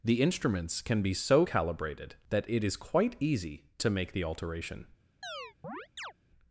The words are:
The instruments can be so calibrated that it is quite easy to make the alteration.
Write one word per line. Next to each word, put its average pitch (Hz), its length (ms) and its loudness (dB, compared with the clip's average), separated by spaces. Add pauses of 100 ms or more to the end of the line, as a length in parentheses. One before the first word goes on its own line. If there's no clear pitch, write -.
The 117 180 4
instruments 113 600 0
can 107 220 0
be 95 100 2
so 143 320 6
calibrated 80 720 -2 (140)
that 104 200 0
it 113 140 2
is 101 140 0
quite 226 420 2
easy 98 460 -2 (140)
to 113 120 2
make 95 220 -2
the 92 120 -2
alteration. 82 640 -6 (1600)